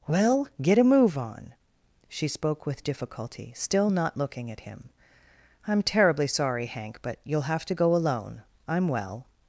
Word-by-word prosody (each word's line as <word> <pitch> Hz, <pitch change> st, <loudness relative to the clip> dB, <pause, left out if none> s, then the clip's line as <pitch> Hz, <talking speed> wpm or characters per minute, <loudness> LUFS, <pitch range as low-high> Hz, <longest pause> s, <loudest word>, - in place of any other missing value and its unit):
"Well, 230 Hz, -, +3 dB
get 190 Hz, +10 st, +4 dB
a 245 Hz, -, +8 dB
move 250 Hz, -, +6 dB
on!" 115 Hz, -2 st, -9 dB, 0.5 s
She 155 Hz, -, -4 dB
spoke 155 Hz, +1 st, -3 dB
with 145 Hz, -3 st, -6 dB
difficulty, 120 Hz, -4 st, -8 dB
still 200 Hz, +1 st, +1 dB
not 170 Hz, -7 st, -1 dB
looking 125 Hz, -4 st, -6 dB
at 110 Hz, -, -15 dB
him. -, -, -17 dB, 0.8 s
"I'm 205 Hz, -1 st, +1 dB
terribly 170 Hz, -10 st, +4 dB
sorry, 130 Hz, -3 st, -1 dB
Hank, 110 Hz, -1 st, -11 dB
but 120 Hz, -1 st, -8 dB
you'll 150 Hz, 0 st, -2 dB
have 160 Hz, +3 st, -3 dB
to 185 Hz, -, -3 dB
go 170 Hz, 0 st, +3 dB
alone. 125 Hz, -, -2 dB, 0.2 s
I'm 175 Hz, +2 st, 0 dB
well." 115 Hz, -, -5 dB
150 Hz, 165 wpm, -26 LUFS, 120-180 Hz, 0.8 s, a